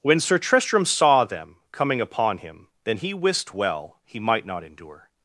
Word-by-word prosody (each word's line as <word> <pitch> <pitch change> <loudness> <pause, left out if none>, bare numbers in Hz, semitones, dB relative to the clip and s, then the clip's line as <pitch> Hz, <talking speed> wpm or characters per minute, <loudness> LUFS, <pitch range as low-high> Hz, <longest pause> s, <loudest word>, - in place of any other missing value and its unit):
When 155 +3 +4
Sir 180 +3 +2
Tristram 215 0 +2
saw 140 -6 +5
them 85 -3 -12
coming 140 -4 -1
upon 110 -4 -2
him, 90 - -19 0.2
then 115 - -3
he 185 +3 -6
wist 190 -1 -2
well - - -5
he 115 - -13
might 110 0 0
not 90 -3 -9
endure. 75 -1 -21
125 Hz, 185 wpm, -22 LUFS, -, 0.2 s, saw